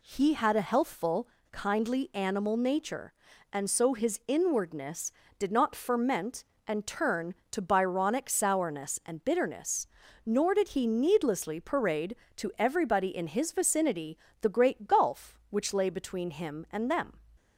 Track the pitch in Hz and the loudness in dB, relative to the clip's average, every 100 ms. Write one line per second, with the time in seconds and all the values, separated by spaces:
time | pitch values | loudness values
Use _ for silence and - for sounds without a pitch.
0 | - - 285 285 220 214 165 247 330 - | -12 2 2 4 2 2 2 2 2 -2
1 | 170 175 247 _ _ - 202 214 226 254 | -2 -2 -4 _ _ -6 -2 0 0 -2
2 | 269 202 190 196 208 226 247 294 - 160 | -2 -4 -2 0 0 0 2 0 -2 -10
3 | - _ _ - _ 202 202 - 240 233 | -10 _ _ -20 _ -4 -2 2 2 4
4 | 233 - - 294 370 262 175 156 139 170 | -2 -2 -2 0 2 0 -2 -6 -8 -8
5 | - _ _ _ 190 220 294 - - 240 | -12 _ _ _ 0 2 2 -2 -2 0
6 | 247 214 208 - _ _ - 214 - - | 2 0 -2 -10 _ _ -6 -6 -6 -2
7 | 302 170 165 - _ - 175 190 190 185 | 0 0 -4 -10 _ -8 2 2 4 2
8 | 190 254 - - 202 190 170 147 139 - | 2 0 -2 0 2 2 0 -4 -8 -10
9 | - 165 - 349 220 101 - - - - | -8 -6 0 0 0 -4 -6 -6 -6 -18
10 | - - 220 233 339 403 359 277 233 226 | -20 -12 0 2 4 2 2 0 0 2
11 | 294 415 269 190 - 156 - 277 202 156 | 4 4 4 0 -4 -8 -2 0 2 0
12 | 175 - _ - 214 - 233 330 277 196 | -4 -10 _ -8 -8 0 0 2 2 2
13 | 190 180 165 180 320 - 339 311 311 170 | 2 -4 -4 -2 -2 -2 0 2 2 0
14 | 156 160 _ _ 214 208 254 - 208 415 | -8 -12 _ _ 0 4 2 2 2 4
15 | 135 135 - - _ 208 - 196 190 175 | 4 -2 -16 -20 _ -4 0 0 0 -2
16 | - 185 175 143 170 151 165 208 240 339 | -8 -6 -6 -6 -8 -8 -8 -4 0 -2
17 | - - - - _ | -4 -12 -20 -20 _